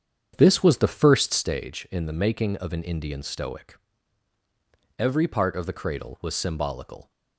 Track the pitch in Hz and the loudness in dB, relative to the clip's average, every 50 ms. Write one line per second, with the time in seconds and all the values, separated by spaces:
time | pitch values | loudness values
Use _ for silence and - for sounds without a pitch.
0 | _ _ _ _ _ _ - - 131 185 - - - 180 139 - - 101 - - | _ _ _ _ _ _ 4 6 8 8 8 6 4 4 6 6 2 0 2 4
1 | - 147 139 - - - - - - 85 76 65 - 65 - - - - 95 90 | 6 6 6 6 4 -2 -2 -4 -2 -4 -4 -4 -6 -8 -12 -14 -14 -6 -6 -4
2 | 82 78 78 80 98 107 113 - 117 101 98 - 92 82 87 82 82 85 85 80 | -4 -4 -2 0 0 0 0 -2 -2 -4 -2 -4 -6 -6 -6 -6 -4 -4 -6 -4
3 | 73 73 71 69 69 - - - 73 67 62 - - - - _ _ _ _ _ | -4 -6 -8 -8 -8 -10 -8 -8 -8 -8 -8 -12 -14 -20 -20 _ _ _ _ _
4 | _ _ _ _ _ _ _ _ _ _ _ _ _ _ _ _ _ _ _ - | _ _ _ _ _ _ _ _ _ _ _ _ _ _ _ _ _ _ _ -2
5 | 110 131 131 151 165 175 - 113 95 92 - 90 85 85 90 - - 90 73 65 | -2 0 2 0 -2 0 0 0 0 0 0 -4 -6 -6 -8 -6 -6 -4 -4 -4
6 | 64 60 64 _ - 82 - - - 92 80 76 73 71 67 64 - - - 50 | -8 -12 -12 _ -8 -8 -6 -4 -4 -4 -2 -2 -4 -4 -6 -8 -12 -14 -16 -18
7 | - _ _ _ _ _ _ | -20 _ _ _ _ _ _